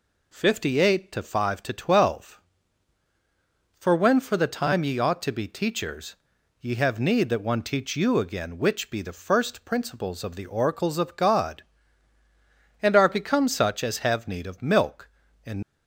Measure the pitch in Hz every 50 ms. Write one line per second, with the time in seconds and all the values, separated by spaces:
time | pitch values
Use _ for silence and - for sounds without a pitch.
0 | _ _ _ _ _ _ _ - - 190 220 - - 147 127 135 175 202 190 190
1 | 190 _ - 110 - - - 107 104 101 98 - - - - - - - 180 208
2 | 165 95 76 - - - - _ _ _ _ _ _ _ _ _ _ _ _ _
3 | _ _ _ _ _ _ _ _ _ _ _ _ _ _ _ _ - 185 175 165
4 | 190 233 254 262 254 - 214 180 165 151 - - - 139 190 185 156 139 131 120
5 | 120 143 175 175 - 143 117 113 104 95 - - 196 220 220 - - 80 73 78
6 | - - - _ _ _ _ _ _ _ _ _ - 120 120 113 143 135 117 107
7 | 127 170 233 240 175 117 117 107 98 110 120 117 - - - 139 131 - - 143
8 | 185 247 247 151 101 87 104 90 82 85 85 85 113 196 214 - - _ - 104
9 | 85 90 - - - - 185 220 - - - - _ - 226 240 240 - - -
10 | 107 92 90 90 - 95 87 98 98 90 104 110 123 151 156 - 175 170 151 165
11 | 170 - - - 175 196 226 185 98 80 78 - - _ _ _ _ _ _ _
12 | _ _ _ _ _ _ _ _ _ _ _ _ _ _ _ _ - 208 202 202
13 | 196 185 - 208 202 - 277 285 277 247 - - 110 104 104 - - 117 110 -
14 | - 123 117 113 - - 92 87 87 95 90 _ 117 143 202 208 - 71 - -
15 | - _ _ _ _ _ _ _ _ - 107 98 101 _ _ _ _